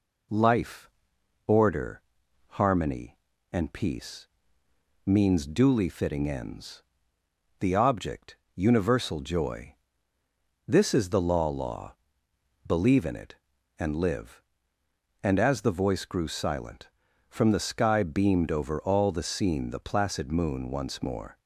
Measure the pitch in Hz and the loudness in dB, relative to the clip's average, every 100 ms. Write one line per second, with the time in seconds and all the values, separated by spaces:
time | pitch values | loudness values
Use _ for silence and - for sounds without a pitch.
0 | _ _ _ 107 113 117 - - - _ | _ _ _ 2 4 2 -2 -12 -20 _
1 | _ _ _ _ - 107 107 80 60 52 | _ _ _ _ 2 4 4 2 -8 -12
2 | _ _ _ _ _ - 101 90 78 62 | _ _ _ _ _ 0 2 2 0 -4
3 | 60 _ _ _ _ 92 73 - 98 60 | -10 _ _ _ _ -4 -4 -4 -6 -6
4 | - - - _ _ _ _ _ _ _ | -12 -18 -20 _ _ _ _ _ _ _
5 | - 101 101 90 71 80 135 123 90 - | 2 4 6 2 0 2 4 4 -2 -2
6 | 85 73 71 67 55 55 - - _ _ | -4 -2 -4 -4 -10 -14 -18 -20 _ _
7 | _ _ _ _ _ _ 98 95 127 107 | _ _ _ _ _ _ 0 2 2 0
8 | - 55 - - _ - 101 120 92 123 | -6 -10 -16 -20 _ 0 4 4 4 0
9 | - 80 71 87 69 57 62 _ _ _ | 0 -8 -4 -2 -2 -6 -14 _ _ _
10 | _ _ _ _ _ _ - 147 208 151 | _ _ _ _ _ _ 2 2 4 0
11 | 90 98 87 87 78 67 64 52 50 - | 2 0 2 2 0 -2 -6 -8 -14 -20
12 | _ _ _ _ _ _ - 85 107 135 | _ _ _ _ _ _ -2 2 4 4
13 | 80 55 50 - _ _ _ _ 80 76 | 2 -8 -14 -20 _ _ _ _ -4 0
14 | 90 65 57 - _ _ _ _ _ _ | -2 -2 -10 -20 _ _ _ _ _ _
15 | _ _ 101 98 120 135 120 87 98 92 | _ _ 0 2 2 2 -2 0 0 -2
16 | - 92 80 - 87 69 58 - - _ | -4 -4 -4 -4 -4 -4 -8 -16 -20 _
17 | _ _ _ - 113 98 - - 113 107 | _ _ _ 2 2 2 -2 0 2 2
18 | 87 73 101 90 82 78 71 76 95 98 | 0 0 2 4 2 -2 -2 -4 0 0
19 | 101 85 78 - 101 73 60 62 - 101 | 0 -2 -6 -2 -2 -2 -4 -8 -4 -2
20 | 101 - 67 82 82 65 64 69 67 - | -2 -4 -2 0 0 -4 -6 -6 -6 -6
21 | - 57 53 - | -6 -8 -10 -18